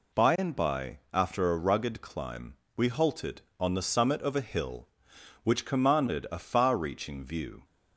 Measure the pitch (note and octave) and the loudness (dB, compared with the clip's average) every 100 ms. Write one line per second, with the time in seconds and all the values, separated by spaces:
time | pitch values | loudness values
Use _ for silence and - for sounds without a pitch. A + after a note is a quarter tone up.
0 | _ - A#2 F3 F#3 C#3+ D#2 C2+ C2 A#1+ | _ 4 4 4 -2 0 0 0 -6 -10
1 | _ F2+ F#2 - F2+ E2+ F2+ G#2+ A#2 A2+ | _ 0 0 2 2 2 2 2 0 -6
2 | - - C2 A#1 A#1+ - _ - B2 B2 | -12 -10 -8 -10 -14 -18 _ -2 -2 2
3 | D#3+ - C#2+ - _ _ F2+ F#2 F#2 - | 0 0 -8 -10 _ _ 0 0 0 2
4 | A#2+ D3+ C#3+ C#3 A#2 F2 C2+ B1 - _ | 2 2 -2 -2 -2 -4 -4 -8 -14 _
5 | _ - - - A2 A#2 - C3 C3+ D3+ | _ -20 -20 -4 0 0 0 2 4 4
6 | B2+ D2 - F2+ - A#2+ B2+ A2+ D2 C2+ | 2 -2 -4 -10 0 2 4 2 -2 -6
7 | - C#2 C2 E2 C2 G#1+ B1+ _ _ | -10 -10 -6 -6 -6 -12 -20 _ _